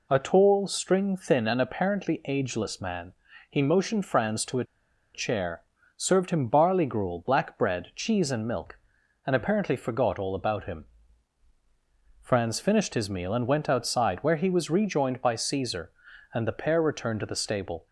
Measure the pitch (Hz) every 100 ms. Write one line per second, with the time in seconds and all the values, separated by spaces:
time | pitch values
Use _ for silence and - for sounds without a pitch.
0 | _ 135 - 190 202 202 196 - - 190
1 | 202 185 - 143 110 123 123 - 190 202
2 | - 160 - 139 127 117 98 - 95 87
3 | 87 - _ - - 147 139 185 180 220
4 | 185 143 110 110 - 127 117 _ _ _
5 | _ - - 113 87 82 _ _ _ _
6 | - 190 180 170 120 147 170 190 143 113
7 | 95 87 101 139 165 - 110 90 82 -
8 | - 214 147 120 113 95 80 - _ _
9 | _ _ - 131 - 208 - 135 - 110
10 | 113 92 95 95 110 104 101 82 - _
11 | _ _ _ _ _ _ _ _ _ _
12 | _ - - 123 117 - - 214 180 127
13 | 101 95 90 117 120 147 151 127 - -
14 | 110 90 147 160 190 180 151 175 214 160
15 | 135 123 127 113 - 139 123 90 82 _
16 | - - - 123 113 - - 165 160 139
17 | 120 107 101 101 - 107 92 85 _